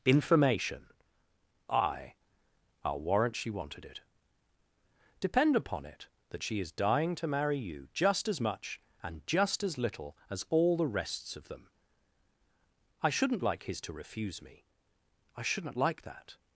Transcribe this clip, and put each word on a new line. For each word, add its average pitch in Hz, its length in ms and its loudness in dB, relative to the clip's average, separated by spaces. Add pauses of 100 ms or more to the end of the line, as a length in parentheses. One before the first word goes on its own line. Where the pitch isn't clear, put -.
"Information? 135 800 4 (800)
Aye, 71 460 0 (680)
I'll 71 160 -2
warrant 101 360 2
she - 140 -6
wanted 90 360 -8
it. - 160 -16 (1200)
Depend 277 360 4
upon 80 300 -2
it - 220 -16 (220)
that - 120 -8
she 107 180 -2
is 90 120 -4
dying 131 440 2
to 160 120 -4
marry 147 320 0
you 76 340 -8
just 196 340 2
as 165 140 -2
much - 400 -4 (220)
and 85 240 -8
just 190 360 2
as 185 140 -2
little 87 400 -4 (120)
as 98 200 -6
all 170 260 4
the 165 120 0
rests - 480 -4
of - 120 -14
them." 65 220 -14 (1300)
"I 156 80 4
shouldn't 247 340 0
like 98 200 0
his 92 180 -4
to - 120 -10
refuse 90 480 -8
me - 240 -20 (680)
I 120 80 -10
shouldn't 135 340 -4
like 151 240 0
that." - 340 -16 (200)